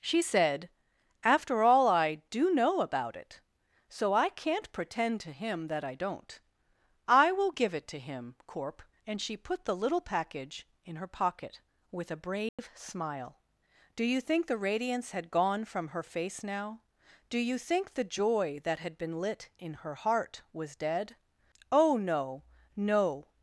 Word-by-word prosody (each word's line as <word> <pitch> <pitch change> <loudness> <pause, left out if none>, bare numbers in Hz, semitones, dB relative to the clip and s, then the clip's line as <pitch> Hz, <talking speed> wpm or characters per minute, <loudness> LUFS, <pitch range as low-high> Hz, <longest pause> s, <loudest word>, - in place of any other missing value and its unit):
She 335 +1 +3
said: 175 - +3 0.6
"After 255 -2 +5
all, 245 +2 +8
I 155 -3 +3
do 330 +10 +3
know 295 +8 +4
about - - -2
it, - - -17 0.5
so 205 -4 0
I 345 - +5
can't 360 +2 -3
pretend 230 -1 -2
to 160 -4 -11
him 185 -2 -5
that 155 -1 -4
I 130 -2 -6
don't. 190 +7 -7 0.7
I 280 +8 +9
will 390 0 +2
give 235 - 0
it 150 -1 -7
to 150 - -9
him, 125 -3 -11
Corp"; - - -8 0.2
and 215 -2 -5
she 215 +1 -4
put 365 - -6
the 210 - 0
little 245 - +1
package 150 - -6 0.2
in 170 - -12
her 190 +2 -9
pocket 180 -1 -3 0.3
with 175 -2 -7
a 160 +1 -10
brave 215 +6 -5
smile. 150 - -8 0.6
Do 230 - 0
you 255 +2 +2
think 320 +6 +1
the 245 - 0
radiance 240 +5 -1
had 175 -3 -7
gone 195 +5 +2
from 180 -7 -6
her 165 -1 -6
face 180 +5 -6
now? 205 +2 -6 0.5
Do 240 - -1
you 245 +1 0
think 360 +8 -1
the 255 - -1
joy 195 -6 0
that 165 -1 -1
had 165 -1 -9
been 165 0 -6
lit 200 +3 -5
in 170 -3 -10
her 150 -2 -8
heart 225 +7 -1
was 155 -2 -9
dead? 175 +9 -3 0.6
Oh, 300 -1 +7
no, 145 - -2 0.3
no! 205 -8 +1
200 Hz, 170 wpm, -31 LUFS, 165-240 Hz, 0.7 s, I